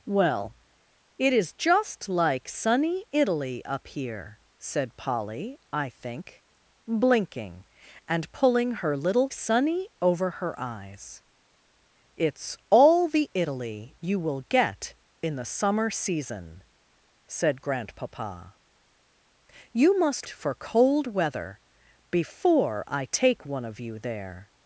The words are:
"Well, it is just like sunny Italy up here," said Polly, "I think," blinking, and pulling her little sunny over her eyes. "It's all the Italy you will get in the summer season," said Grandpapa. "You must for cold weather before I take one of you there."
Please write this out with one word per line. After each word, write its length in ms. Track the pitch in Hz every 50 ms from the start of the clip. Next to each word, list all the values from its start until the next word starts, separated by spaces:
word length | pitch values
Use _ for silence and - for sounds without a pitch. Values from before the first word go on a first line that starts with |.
| _
"Well, 500 | - 202 196 185 156 123 104 101 - - _ _ _ _ _ _ _ _ _ _ _ _ -
it 120 | 262 269
is 220 | 262 233 180 - -
just 560 | - - 330 349 403 427 - - _ - -
like 400 | 185 175 170 156 135 131 _ -
sunny 560 | - - - 226 233 262 302 330 349 381 415 _
Italy 520 | - - 392 202 170 147 139 131 127 113 -
up 200 | - 135 135 _
here," 540 | - - 151 131 120 113 104 76 104 107 _ _ _ _
said 380 | _ - - - 156 135 120 _
Polly, 640 | - - 139 123 117 107 104 110 123 185 247 269 - _ _ -
"I 160 | 147 143 127
think," 520 | _ _ - 123 117 135 - - - _ _ _ _ _ _ _ _ _ _
blinking, 760 | 226 226 220 233 254 247 226 190 - - 123 107 92 85 90 98 _ _ _ - - - - _
and 240 | - 165 165 160 -
pulling 480 | - - 269 254 240 240 240 247 233 -
her 160 | - 156 147
little 320 | 139 143 180 196 247 269 269 -
sunny 560 | - - - 220 247 269 311 339 359 381 453 _ _
over 420 | - 180 175 165 185 180 170 - 185
her 160 | 170 - -
eyes. 640 | 127 123 113 104 98 98 98 - - - - - _ _ _ _ _ _ _ _ _ _ _ _ _ _ _ _ _ _ _
"It's 400 | - 160 151 - - - - - _ _ _
all 380 | 220 233 277 311 339 349 359
the 240 | 320 294 302 294 - _
Italy 600 | 190 170 151 139 127 123 117 107 104 107 131 - _
you 180 | - 175 202 190
will 220 | 160 160 139 135 127 _
get 440 | - 254 214 123 98 _ - - - _ _ _ _ _
in 160 | - 160 147
the 80 | 131 123
summer 440 | - - - 214 202 208 214 220 226
season," 760 | - - - - 175 156 135 - 117 98 87 82 80 92 - _ _ _ _ _ _ _ _ _ _ _ _
said 360 | _ - - 175 156 135 131
Grandpapa. 960 | - 147 135 127 110 95 - - 131 - - - 113 104 92 87 87 90 - _ _ _ _ _ _ _ _ _ _ _ _ _ _ _ _ _ _ _ - - - _
"You 260 | _ 233 269 349 403 381
must 260 | 339 294 262 - - -
for 280 | - - - 143 127
cold 500 | _ - - - 226 254 269 285 302 277
weather 540 | 254 202 190 170 151 - 104 85 92 104 _ _ _ _ _ _ _ _ _ _ _
before 720 | - 175 160 - - - - 359 330 294 180 123 107 104 - -
I 180 | 135 143 135
take 400 | - - - 254 254 240 _ -
one 180 | 143 139 135 120
of 140 | 113 107 -
you 220 | 120 117 110 110
there." 500 | 117 123 113 104 98 95 90 90 101 _ _ _ _